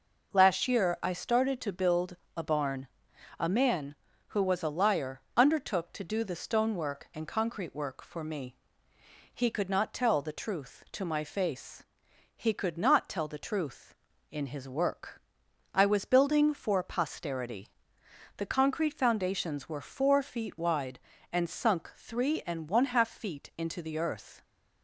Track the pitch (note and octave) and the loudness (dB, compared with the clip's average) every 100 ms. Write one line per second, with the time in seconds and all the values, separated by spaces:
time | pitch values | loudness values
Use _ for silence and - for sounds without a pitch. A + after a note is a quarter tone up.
0 | _ _ _ F#3+ F#3 F3+ - B3 F#3 - | _ _ _ 6 6 6 0 2 2 0
1 | F#3 F3 - A#3+ C4 B3+ G#3+ F3+ F#3 F3 | -2 -4 2 2 2 0 -4 0 2 2
2 | F3+ F3 _ - D#3 D3+ C#3+ C3+ C3 _ | 0 -8 _ -8 0 0 0 -4 -8 _
3 | _ - - - E3 G#3 C4+ F3 C#3 C#3+ | _ -20 -20 -4 0 2 2 0 -4 -12
4 | _ _ _ G#3+ F#3+ F3+ D#3 D3+ G#3 F#3 | _ _ _ -2 0 0 -2 0 2 2
5 | C3 C3+ _ - C#4 D#4 - F3 - - | -2 -8 _ 4 4 4 0 -2 -4 -12
6 | E3+ A3 G#3 F3+ - A3 A3 G3 D3 C#3 | -4 -4 -2 -6 -2 0 0 0 -4 -6
7 | - D3+ D#3 A3 A3+ G#3+ F3 C#3+ C#3 - | -10 -10 -6 -2 -4 -4 -8 -6 -6 -8
8 | - E3+ D#3 D3+ B2+ _ _ _ _ _ | -12 -8 -6 -6 -8 _ _ _ _ _
9 | - - - - A#3+ A3 F#3 F#3+ G#3 - | -20 -20 -20 -2 -2 0 0 0 0 0
10 | B3 D#3 D3 - - F3 C3 - - - | 2 2 0 -6 -6 -6 -8 -18 -16 -8
11 | F3+ D3+ D3+ - F3+ B2+ - - - _ | -4 -2 -4 -2 -2 -2 -12 -20 -20 _
12 | _ _ _ _ A#3 G#3 F3+ D#3 B3+ D4 | _ _ _ _ -2 0 -4 0 2 2
13 | - F#3+ D3+ D3 - G3+ D3 - - _ | 2 -6 -4 -6 -4 -4 -4 -8 -20 _
14 | _ _ _ D3+ C3+ C#3 C3 C3 E3+ - | _ _ _ -6 -4 -6 -6 -2 -2 -2
15 | - - _ _ _ _ _ - G3+ G#3 | -16 -18 _ _ _ _ _ 2 4 2
16 | - B3+ C#4 D4 D4+ C#4+ - F#3+ - - | 4 4 6 4 4 2 0 0 0 -2
17 | D#3+ - D3+ C3 B2 G#2 G#2+ _ _ _ | -2 -4 -4 -4 -4 -8 -12 _ _ _
18 | _ - - - G3+ - C4+ C4 D#4 - | _ -20 -20 -10 -2 2 2 2 -2 2
19 | B3+ G#3+ F#3 G3 F3 D3 - D3+ - - | 0 2 0 -2 -4 -4 -4 -8 -8 0
20 | C#4 C#4+ C4+ A#3+ A3 - E3+ D#3 C3 C3 | 4 4 2 -6 -6 -2 0 0 -2 -8
21 | - - - F3+ E3+ - A#3 F3 - - | -20 -20 -4 -2 -2 0 0 0 -4 -20
22 | - A#3 C4+ D#4 - E3 D3+ G#3+ C4 A#3+ | -8 -2 0 -2 -4 -6 0 0 2 0
23 | A3+ - G#3 C#3+ - - E3 - D#3+ D#3 | 0 -2 -6 -6 -10 -6 -6 -4 -6 -2
24 | E3 G#2+ - - _ _ _ _ | -2 -4 -10 -20 _ _ _ _